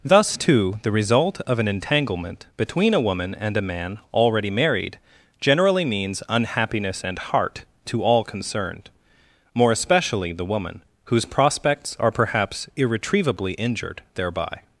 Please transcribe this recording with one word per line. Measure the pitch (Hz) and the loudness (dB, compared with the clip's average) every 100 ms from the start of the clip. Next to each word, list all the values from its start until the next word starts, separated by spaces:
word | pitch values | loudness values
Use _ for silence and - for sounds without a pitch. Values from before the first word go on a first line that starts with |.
Thus, | 139 196 208 | 6 4 4
too, | - - 127 95 107 | 0 2 4 2 -2
the | 113 | 0
result | 107 104 120 170 - | 0 4 2 2 -4
of | - 117 | -4 -2
an | 107 | 0
entanglement | 98 - 147 131 90 87 98 - - | -2 0 0 0 -4 -6 -12 -18 -6
between | 110 165 220 | -4 0 2
a | 202 | 2
woman | 110 92 90 | 0 0 -4
and | - 107 | -4 -2
a | 104 | -2
man | 98 87 87 104 _ | -2 -4 -6 -8 _
already | - 117 110 101 | 2 2 2 -2
married | 101 156 107 92 - _ _ _ _ | 0 0 0 -4 -10 _ _ _ _
generally | - 147 190 185 | 2 4 4 2
means | 160 101 98 98 - | 0 -2 -2 -6 -2
unhappiness | 117 113 - 113 110 98 95 | -2 0 -2 -2 -2 -4 -6
and | 92 87 | -8 -8
heart | - 127 92 - - _ | -2 0 0 -6 -20 _
to | - 113 | -6 -2
all | 104 117 | 2 2
concerned, | 107 98 - 107 90 85 - _ _ _ _ _ _ | 0 -8 -6 -6 -6 -8 -18 _ _ _ _ _ _
more | 120 120 | 4 4
especially | 110 - 180 - 107 87 | 4 4 2 2 -2 -4
the | 85 | -4
woman, | 90 107 85 85 _ _ | -2 -2 -4 -10 _ _
whose | - 117 | 0 0
prospects | - - 143 - 147 147 - - | 2 2 2 2 -2 -2 -6 0
are | 113 | 0
perhaps | - 113 113 98 - - | 2 0 2 -2 -4 -10
irretrievably | - 127 113 - 202 156 95 95 | -2 -2 -2 0 0 0 -2 -4
injured | 90 117 110 80 - _ | -4 -4 -4 -8 -12 _
thereby. | - 90 85 82 - _ _ | -6 -4 -4 -6 -10 _ _